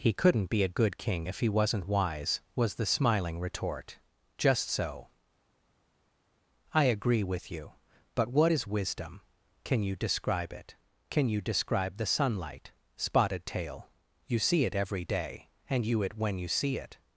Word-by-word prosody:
He 115 -4 +5
couldn't 110 - +4
be 105 0 +2
a 90 -2 -2
good 110 -5 +3
king 85 -2 -3
if 90 +2 -6
he 115 - +3
wasn't 105 -2 +2
wise," 90 -7 0 0.2
was 115 -5 +1
the 115 - -2
smiling 105 - +2
retort. 90 - -5 0.4
''Just - - +3
so. - - -3 1.7
I 155 - +7
agree 120 -2 +3
with 90 -2 -5
you. - - -9 0.4
But 115 0 +1
what 155 +6 +5
is 150 -8 +2
wisdom? 95 -3 -4 0.4
Can 115 -5 0
you 95 -1 -2
describe 95 - -1
it?"" - - -13 0.4
Can 140 -4 +2
you 105 -2 0
describe 95 0 -1
the 110 - 0
sunlight. 95 - -1 0.2
Spotted - - +1
Tail? - - -6 0.4
You 115 -2 0
see 170 +2 +4
it 115 - -1
every 100 -2 -2
day, - - -4 0.2
and 125 -4 +1
you 115 -1 +1
it 100 +2 -3
when 105 -4 -1
you 90 -1 -5
see 135 - +1
it. - - -13
105 Hz, 165 wpm, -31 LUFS, 95-120 Hz, 1.7 s, I